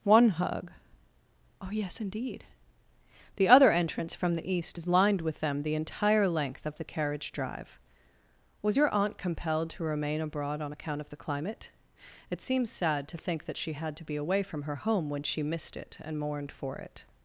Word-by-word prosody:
One' 225 Hz, +3 st, +9 dB
hug 180 Hz, -2 st, -2 dB, 0.9 s
"Oh, 190 Hz, -, -8 dB
yes, 210 Hz, 0 st, -3 dB
indeed, 215 Hz, +5 st, -5 dB, 0.9 s
the 195 Hz, -2 st, +4 dB
other 260 Hz, 0 st, +11 dB
entrance 165 Hz, -1 st, 0 dB
from 175 Hz, -2 st, 0 dB
the 165 Hz, +3 st, -4 dB
east 175 Hz, -1 st, -1 dB
is 170 Hz, 0 st, -7 dB
lined 190 Hz, +2 st, +5 dB
with 160 Hz, -2 st, -3 dB
them 145 Hz, -2 st, -1 dB
the 155 Hz, 0 st, -1 dB
entire 205 Hz, +6 st, +3 dB
length 150 Hz, -6 st, -2 dB
of 150 Hz, 0 st, -5 dB
the 160 Hz, -, -6 dB
carriage 150 Hz, -1 st, -3 dB
drive. -, -, -6 dB, 0.9 s
Was 210 Hz, +2 st, +2 dB
your 295 Hz, +1 st, +6 dB
aunt 205 Hz, 0 st, +1 dB
compelled 165 Hz, -2 st, -2 dB
to 170 Hz, -, -7 dB
remain 150 Hz, 0 st, -1 dB
abroad 150 Hz, -1 st, -3 dB
on 145 Hz, -1 st, -4 dB
account 150 Hz, 0 st, -6 dB
of 150 Hz, -, -9 dB
the 150 Hz, -, -12 dB
climate? 155 Hz, +7 st, -5 dB, 0.6 s
It -, -, -4 dB
seems 260 Hz, -3 st, +1 dB
sad 150 Hz, -5 st, 0 dB
to 170 Hz, -, -7 dB
think 165 Hz, -2 st, -4 dB
that -, -, -6 dB
she 160 Hz, -, -3 dB
had 155 Hz, 0 st, -5 dB
to 165 Hz, -, -11 dB
be 150 Hz, -1 st, -4 dB
away 185 Hz, +7 st, +1 dB
from 155 Hz, -7 st, -6 dB
her 145 Hz, -1 st, -4 dB
home 195 Hz, -4 st, 0 dB
when 145 Hz, 0 st, -4 dB
she 155 Hz, -, -1 dB
missed 160 Hz, +2 st, -4 dB
it -, -, -10 dB
and 155 Hz, 0 st, -5 dB
mourned 145 Hz, -1 st, -4 dB
for 135 Hz, -1 st, -7 dB
it." -, -, -12 dB
160 Hz, 195 wpm, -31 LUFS, 150-195 Hz, 0.9 s, other